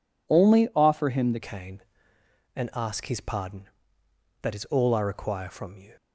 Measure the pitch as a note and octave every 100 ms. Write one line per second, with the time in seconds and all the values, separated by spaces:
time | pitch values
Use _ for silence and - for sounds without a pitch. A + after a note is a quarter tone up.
0 | _ _ _ D#3+ G3+ A3 A3+ D#3 D3+ D3+
1 | C#3+ C3 B2 A#2 - G2+ F2+ G2 _ _
2 | _ _ _ _ _ - B2 B2+ A2+ G2+
3 | - A#2 - G#2+ F#2+ G2 F#2+ _ _ _
4 | _ _ _ _ B2 G#2 - C#3 B2 A2+
5 | G2+ F#2+ - G2 F#2 - F2+ G2+ G2+ -
6 | _